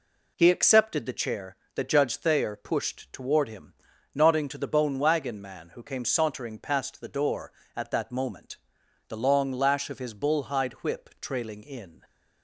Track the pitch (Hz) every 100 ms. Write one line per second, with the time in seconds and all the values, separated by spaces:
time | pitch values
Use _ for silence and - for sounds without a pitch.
0 | _ _ _ _ 170 180 - 220 220 156
1 | 117 - 135 110 95 - _ - 127 151
2 | 131 - 165 151 113 104 - 156 - -
3 | - - 127 151 123 104 78 _ _ _
4 | _ 135 156 156 143 131 123 151 151 135
5 | 151 165 135 107 101 92 85 - - 131
6 | 120 - 160 - 117 110 - 143 - -
7 | 113 120 143 104 76 _ _ - 120 120
8 | 107 123 131 95 _ - _ _ _ _
9 | _ 110 127 143 139 127 139 143 - 131
10 | 123 104 143 156 123 139 131 - 160 117
11 | - - - 131 113 107 131 131 92 80
12 | _ _ _ _